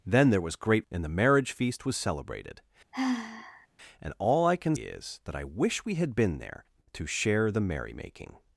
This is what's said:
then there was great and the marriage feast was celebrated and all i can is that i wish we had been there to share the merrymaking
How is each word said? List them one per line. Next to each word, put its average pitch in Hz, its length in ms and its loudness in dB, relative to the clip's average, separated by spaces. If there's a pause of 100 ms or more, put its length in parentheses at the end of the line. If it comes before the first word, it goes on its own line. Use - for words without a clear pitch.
then 127 240 6
there 101 120 6
was 82 140 -4
great 110 360 2
and 87 120 -4
the 76 60 -4
marriage 123 420 4
feast - 340 -4
was 131 120 -2
celebrated 69 640 -6 (1400)
and 78 180 -8
all 143 260 2
i 175 120 4
can 156 200 0
is - 480 -12
that 71 120 -8
i 71 80 -6
wish 110 400 -2
we 208 100 -4
had 156 200 -2
been 95 240 2
there - 260 -14 (300)
to 80 120 -6
share 107 440 2
the 107 100 0
merrymaking 65 800 -6 (140)